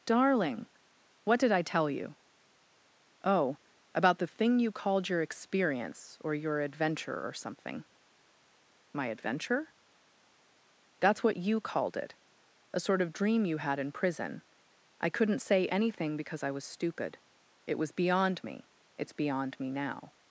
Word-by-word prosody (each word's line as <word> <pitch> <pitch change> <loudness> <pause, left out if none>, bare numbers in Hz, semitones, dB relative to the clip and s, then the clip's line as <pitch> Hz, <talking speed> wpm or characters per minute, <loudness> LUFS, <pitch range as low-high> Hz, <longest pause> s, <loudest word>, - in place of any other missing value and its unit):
"Darling 240 -1 +4 0.6
what 235 +3 +6
did 255 -3 +5
I 185 -3 +6
tell 165 -2 +2
you?" 140 - -5 1.1
"Oh - - +3 0.4
about 180 -1 +6
the 180 - 0
thing 225 +8 +3
you 235 -2 +3
called 195 -2 0
your 175 -2 +2
experience, 155 -6 -2
or 155 -2 -2
your 150 0 -1
adventure, 150 +2 -2
or - - -5
something." - - -9 1.1
"My - - -2
adventure?" 270 +6 -2 1.3
"That's 200 +3 +6
what 220 -4 +3
you 215 +5 +1
called - - -1
it. - - -6 0.6
A - - +1
sort 190 -2 +3
of 170 -3 -5
dream 215 +4 +3
you 160 -4 0
had 140 -2 -1
in 140 0 -3
prison. 180 +2 -2 0.6
I 170 - +1
couldn't 215 +2 +1
say 190 -3 +5
anything 185 -6 0
because 155 0 -7
I 140 - -1
was 140 0 -6
stupid. 170 +2 -5 0.5
It - - -1
was 155 -2 -2
beyond 180 +1 +2
me. - - -11 0.3
It's - - -6
beyond 135 -3 -2
me 130 - -4
now." 140 +1 -5
180 Hz, 150 wpm, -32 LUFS, 150-210 Hz, 1.3 s, what